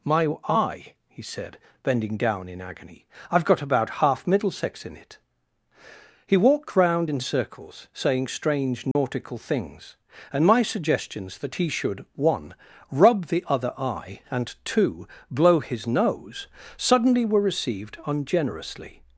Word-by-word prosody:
"My 155 +2 +3 0.2
eye," - - -1
he - - -16
said, - - -10 0.2
bending 110 -5 -1
down 105 -5 -2
in 90 0 -12
agony; 90 -2 -15 0.2
"I've 175 -1 +3
got 190 -5 +4
about 135 -6 0
half 135 -2 +3
Middlesex 195 +1 -1
in - - -13
it." - - -21 1.1
He 195 - +4
walked 275 +9 +3
round 170 -3 +3
in 145 -3 -2
circles 125 - -5
saying 130 0 0
strange 135 -4 -2
nautical 135 -1 -2
things, - - -6 0.3
and 145 +4 +2
my 225 +5 +7
suggestions 155 - -3
that 140 -2 -7
he 180 - 0
should 115 -9 -3
(one) - - 0 0.3
rub 195 - +6
the 170 +3 -1
other 130 -3 0
eye 120 -7 -6
and 125 -2 -4
(two) - - 0 0.2
blow 170 +1 +5
his 120 -5 -7
nose 395 - -1 0.3
suddenly 250 -1 +4
were 210 -1 +3
received 120 - -3
ungenerously. 145 - -4
145 Hz, 140 wpm, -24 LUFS, 125-180 Hz, 1.1 s, my